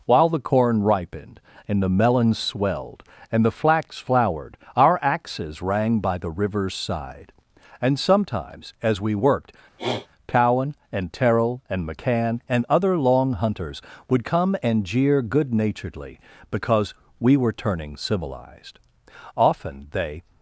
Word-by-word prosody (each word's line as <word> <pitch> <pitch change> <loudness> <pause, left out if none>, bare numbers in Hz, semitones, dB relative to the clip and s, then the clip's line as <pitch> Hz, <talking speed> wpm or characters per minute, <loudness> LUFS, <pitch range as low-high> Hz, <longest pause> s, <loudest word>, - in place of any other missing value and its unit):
While 165 +1 +6
the 165 -1 -1
corn 120 -4 +3
ripened 100 -4 -2 0.3
and 100 -1 0
the 95 - 0
melons 115 +3 +3
swelled - - -4 0.3
and 115 0 +3
the 115 - +4
flax 155 +4 +1
flowered, 115 -11 0 0.2
our - - +6
axes 75 +1 -3
rang 105 +5 +1
by 95 -2 -1
the 85 -1 -7
river's 100 +1 -2
side; - - -7 0.5
and 130 +2 +1
sometimes, 190 +5 0
as 110 -3 +1
we 110 +1 -2
worked, 100 - +1 0.7
Cowan 125 +4 +2 0.2
and 95 -5 -4
Terrell 120 +2 +1
and 90 -3 -4
McCann 115 +6 -2
and 120 -2 0
other 185 0 +3
Long 130 -1 +3
Hunters 95 - -4 0.3
would 130 -2 +1
come 175 - +1
and 110 -3 +1
jeer 135 +8 +2
good 130 +1 0
naturedly 110 -2 -4 0.3
because 105 -4 0 0.3
we 130 +4 +6
were 120 -5 +1
turning 80 -10 -5
civilized. - - -7 0.6
Often 70 +1 0
they 80 +4 -5
115 Hz, 135 wpm, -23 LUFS, 100-130 Hz, 0.7 s, While